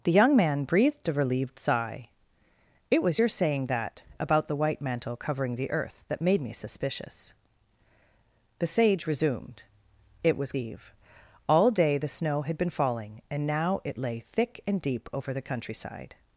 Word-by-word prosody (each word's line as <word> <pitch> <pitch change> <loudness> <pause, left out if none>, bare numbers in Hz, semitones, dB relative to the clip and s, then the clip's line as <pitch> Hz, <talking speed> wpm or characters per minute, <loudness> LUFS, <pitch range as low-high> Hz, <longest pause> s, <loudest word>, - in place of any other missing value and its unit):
The 175 - +3
young 215 +10 +8
man 150 - +4
breathed 210 - +3
a 165 - +1
relieved 135 -2 -1
sigh. 115 -1 0 0.8
"It - - +4
was 175 0 +3
your 230 - +5
saying 150 - +2
that 115 -4 -3 0.2
about 155 0 +2
the 150 - -3
white 155 +1 0
mantle 120 -3 -4
covering 135 -3 -3
the 135 +2 -4
earth - - -4
that - - -5
made 185 +4 +3
me - - -7
suspicious." - - -3 1.3
The 170 - +1
Sage 195 -4 +3
resumed. 130 -6 -1 0.6
It 165 -1 +4
was 140 -1 -1
Eve. 115 -5 -7 0.5
All 160 +10 +7
day 160 - +3
the 150 - -3
snow 150 0 +2
had 160 +2 -4
been 175 +1 -1
falling, 115 -7 -3
and 145 -1 -3
now 160 +6 0
it 140 -5 -6
lay 120 -3 -4
thick 235 - -3
and 200 -2 0
deep 130 -5 -3
over 135 -1 -5
the 135 0 -6
countryside. 115 -4 -5
145 Hz, 170 wpm, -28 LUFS, 130-170 Hz, 1.3 s, young